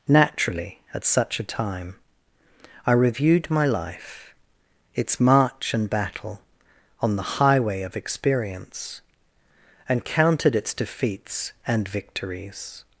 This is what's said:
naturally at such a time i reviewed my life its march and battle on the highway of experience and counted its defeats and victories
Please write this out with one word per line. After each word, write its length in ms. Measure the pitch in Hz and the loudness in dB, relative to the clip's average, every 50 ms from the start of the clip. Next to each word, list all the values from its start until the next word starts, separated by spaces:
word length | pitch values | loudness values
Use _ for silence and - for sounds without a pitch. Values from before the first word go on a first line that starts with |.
| _ | _
naturally 720 | - 139 156 151 - - - - - - - 127 95 - _ _ _ - | 6 6 6 6 4 0 -4 -4 -4 -4 -6 -8 -10 -14 _ _ _ -10
at 120 | 107 - | -4 -2
such 340 | - - 127 117 - - - | 0 0 0 0 0 -4 -8
a 40 | 107 | -8
time 520 | - - - 113 104 95 90 87 90 95 _ _ _ _ _ _ _ _ _ _ _ _ _ - - - - _ | -6 -4 -4 -4 -2 -4 -6 -8 -10 -12 _ _ _ _ _ _ _ _ _ _ _ _ _ -20 -20 -20 -4 _
i 80 | - 120 | 4 4
reviewed 560 | 123 127 123 113 - 143 156 170 175 160 - | 6 4 4 2 2 4 4 4 4 2 0
my 160 | 156 151 147 | 0 0 2
life 680 | 143 117 90 82 85 - - - - - - - - _ _ _ _ _ _ _ _ _ _ _ _ _ | 2 0 -2 -4 -8 -10 -14 -16 -18 -18 -18 -20 -20 _ _ _ _ _ _ _ _ _ _ _ _ _
its 240 | - 117 - - - | -6 -4 -4 0 2
march 540 | 123 127 135 139 135 123 - _ - - - | 6 6 8 6 6 2 -2 _ -6 -4 -2
and 160 | 113 107 101 | -2 -2 0
battle 520 | - 107 101 98 - - - 101 101 - _ _ _ _ _ _ _ _ _ _ _ _ | -2 -2 -2 -4 -8 -10 -12 -12 -12 -12 _ _ _ _ _ _ _ _ _ _ _ _
on 160 | - 113 104 | 0 0 0
the 220 | 98 92 - - - | -2 -4 -6 0 2
highway 420 | 143 139 139 135 120 107 98 95 | 4 4 4 4 2 0 -4 -4
of 140 | 95 92 - | -6 -6 -8
experience 1040 | 107 - - - - - 139 135 127 110 101 92 92 101 - - - - - - - _ _ _ _ _ _ _ _ _ _ _ _ _ _ _ _ _ | -10 -8 -8 -10 -2 0 0 0 0 -2 -6 -8 -10 -12 -14 -14 -14 -14 -14 -14 -16 _ _ _ _ _ _ _ _ _ _ _ _ _ _ _ _ _
and 160 | - 127 120 - | -2 -2 -2 -2
counted 500 | - - 160 156 165 165 147 - 156 117 | -2 2 2 4 4 2 4 2 2 2
its 180 | 107 - - - | 2 -4 -4 -6
defeats 800 | - 113 - - - - 113 98 98 _ - - - - - - _ _ | -6 -8 -8 -4 -4 -2 -2 -2 -6 _ -12 -10 -10 -10 -10 -14 _ _
and 200 | - 117 110 101 | -2 -2 -2 -2
victories 1000 | 95 98 101 - _ _ - - 95 92 92 92 98 98 - - - - - _ _ _ _ | -2 -6 -8 -8 _ _ -10 -8 -8 -8 -10 -12 -14 -14 -14 -16 -16 -18 -20 _ _ _ _